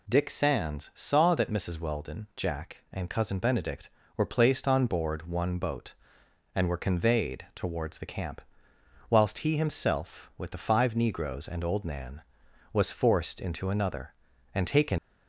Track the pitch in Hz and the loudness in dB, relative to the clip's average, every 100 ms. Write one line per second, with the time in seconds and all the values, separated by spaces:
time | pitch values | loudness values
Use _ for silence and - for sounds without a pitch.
0 | - 113 - - 147 127 80 76 - - | 4 2 2 0 2 2 0 -4 -8 -4
1 | - 143 170 151 110 104 - 80 80 73 | 2 6 6 4 2 0 -2 -4 -4 -4
2 | 73 78 107 - 90 73 - - _ 95 | -6 -10 -10 -4 -4 -4 -8 -16 _ -6
3 | 90 - - 95 117 123 80 71 - _ | -4 -2 -2 0 0 0 -2 -8 -14 _
4 | _ - 101 - 120 131 - 131 127 87 | _ -4 -2 4 4 4 2 2 2 0
5 | 80 78 85 85 87 90 87 67 - - | 0 -4 -4 -2 0 0 -2 -4 -10 -20
6 | _ _ _ _ _ 95 90 87 - 90 | _ _ _ _ _ 0 0 0 0 2
7 | 113 120 73 64 - - 90 82 80 - | 2 2 0 -6 -12 -8 -6 -4 -6 -8
8 | - - 82 73 - _ _ _ _ - | -10 -6 -6 -8 -18 _ _ _ _ -20
9 | - 110 107 - 151 151 156 - 113 73 | 4 4 4 0 -2 0 0 0 0 -2
10 | - - - - 92 - - 110 123 113 | -4 -16 -20 -10 -8 -6 0 2 4 2
11 | 117 - 73 67 - 87 85 101 85 71 | 0 0 -4 -4 -6 -4 0 -2 -2 -6
12 | 64 73 - _ - - - 104 98 - | -8 -14 -18 _ -20 -20 -2 0 0 2
13 | 123 95 82 - 92 85 95 101 98 67 | 4 4 2 -4 -4 -2 -2 0 -2 -4
14 | 65 _ _ _ _ 95 90 147 151 90 | -12 _ _ _ _ -2 2 4 4 -2
15 | _ _ | _ _